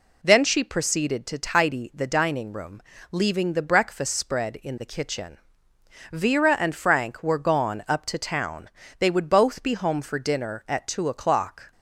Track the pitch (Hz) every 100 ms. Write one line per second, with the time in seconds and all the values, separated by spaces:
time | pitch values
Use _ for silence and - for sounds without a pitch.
0 | _ _ 165 220 277 302 - 175 - 165
1 | 147 131 - 147 - 170 165 131 117 143
2 | 131 151 165 139 110 104 85 101 - -
3 | - 175 208 185 180 165 156 180 226 -
4 | 139 - - 131 110 117 143 123 113 -
5 | 143 - 87 76 _ _ _ _ _ -
6 | - 160 214 277 311 294 170 - 185 151
7 | 117 - 160 156 156 156 117 104 - 151
8 | - 165 - 151 95 80 - - - -
9 | 185 180 160 196 254 - 262 226 175 151
10 | - 143 139 143 117 110 - 135 - -
11 | 160 - 170 127 95 - - _